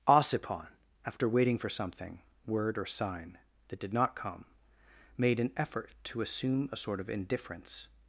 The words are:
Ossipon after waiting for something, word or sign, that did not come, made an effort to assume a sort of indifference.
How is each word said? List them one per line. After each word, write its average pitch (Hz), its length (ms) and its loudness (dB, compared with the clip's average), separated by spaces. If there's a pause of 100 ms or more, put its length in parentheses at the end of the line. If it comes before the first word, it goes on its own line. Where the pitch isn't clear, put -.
Ossipon 131 600 4 (380)
after 117 240 0
waiting 120 300 6
for 107 100 -2
something, 90 520 -6 (260)
word 110 300 0
or 98 100 -4
sign, 87 500 -4 (300)
that - 120 -10
did 98 140 -4
not 120 220 2
come, - 300 -8 (720)
made 123 240 4
an 123 160 0
effort 131 340 -4 (140)
to - 160 -4
assume 131 500 0
a 113 60 -6
sort 98 240 -4
of 98 80 -8
indifference. 98 800 -6 (200)